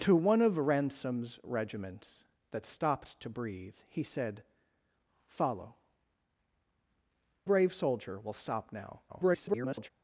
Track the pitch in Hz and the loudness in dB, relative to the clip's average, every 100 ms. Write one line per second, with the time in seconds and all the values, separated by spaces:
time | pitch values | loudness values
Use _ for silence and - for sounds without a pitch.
0 | - 175 185 226 233 165 143 143 139 - | 6 6 6 6 6 4 4 4 2 -2
1 | 131 123 120 - - 120 110 107 95 98 | -4 -4 -4 -10 -4 -2 -2 -4 -8 -10
2 | - - _ _ _ 110 - - 160 135 | -16 -20 _ _ _ -8 -8 -2 0 0
3 | - - 127 113 117 92 92 - _ - | -4 -12 -10 -6 -6 -6 -12 -16 _ -8
4 | 147 147 117 107 _ _ _ _ _ _ | -6 -4 -4 -6 _ _ _ _ _ _
5 | _ _ _ - 147 101 90 - _ _ | _ _ _ 0 0 0 -10 -18 _ _
6 | _ _ _ _ _ _ _ _ _ _ | _ _ _ _ _ _ _ _ _ _
7 | _ _ _ _ 190 196 185 - 151 120 | _ _ _ _ 2 4 4 2 0 0
8 | - 98 107 107 - 113 - 107 101 - | -4 -8 -8 -8 -4 -4 -4 -12 -12 -16
9 | _ - 180 175 - 214 262 269 - _ | _ 0 2 2 0 -2 -2 -6 -10 _